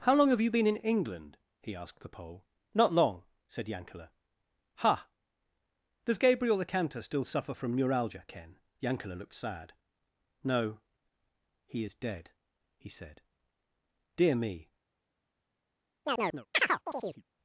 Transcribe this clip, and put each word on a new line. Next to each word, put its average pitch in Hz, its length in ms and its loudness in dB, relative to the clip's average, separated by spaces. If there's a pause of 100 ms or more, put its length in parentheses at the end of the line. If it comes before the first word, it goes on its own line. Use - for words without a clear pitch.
How 262 140 6
long 285 140 8
have 233 120 4
you 226 80 2
been 220 160 4
in 214 120 6
England?" 110 600 -2 (240)
he 104 140 -8
asked 87 240 -12
the - 100 -14
Pole." 85 360 -14 (280)
Not 214 180 4
long," 131 340 2 (220)
said 107 200 -8
Yankele." 90 420 -10 (680)
Ha! - 300 2 (960)
Does 233 120 0
Gabriel 247 400 4
the 185 80 -2
cantor 165 380 -2
still 143 200 -2
suffer 135 300 -4
from 120 220 -4
neuralgia?" 127 520 0
ken 82 320 -18 (200)
Yankele" 123 360 -4
looked 92 200 -12
sad. 90 380 -8 (680)
"No 117 380 0 (840)
he 113 180 -4
is 101 100 -8
dead," 101 380 -10 (460)
he - 100 -18
said." 76 340 -16 (920)
Dear 165 200 4
me 104 340 -4 (2750)